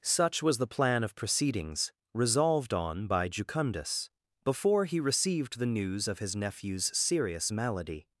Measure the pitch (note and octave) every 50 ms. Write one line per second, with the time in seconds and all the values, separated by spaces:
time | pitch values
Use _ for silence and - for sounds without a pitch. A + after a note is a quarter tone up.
0 | - - - - E3+ E3 - - D3+ D#3+ C3+ A2+ B2+ A2+ - - C#3 B2+ B2 A#2+
1 | A2+ G#2 - - A2+ G#2 - - D3 C#3 A#2+ G2+ D#2 D#2 D2+ - - - _ _
2 | _ _ - A2+ B2 A#2 A2+ C#3 D#3 E3 D#3+ D3+ C3 A2 G#2+ F2+ E2+ E2 D#2+ F2+
3 | G#2+ F#2+ G2 F2+ F2+ F2+ - G#2+ G2+ - - D#3+ D3+ B2+ F#2+ E2 D2+ - - -
4 | - - _ _ _ _ _ _ _ C3+ C3 - - G3+ G#3 G3+ G3 D#3+ E3 E3
5 | D3 C#3 C3 - - F#3+ F3+ D#3+ C#3 B2 - A#2 B2 A#2+ A#2 G#2+ G2 F#2+ F#2+ G2+
6 | G2+ A2 G2 - G#2+ F#2+ F#2 G#2 G2+ G2+ G2 - - G2 F#2+ F#2 F2+ - - -
7 | - - F3 E3 B2+ F#2+ E2 E2 - - G#2+ G#2+ A#2 B2 G#2 F#2 E2 D#2+ D#2+ D2+
8 | - _ _ _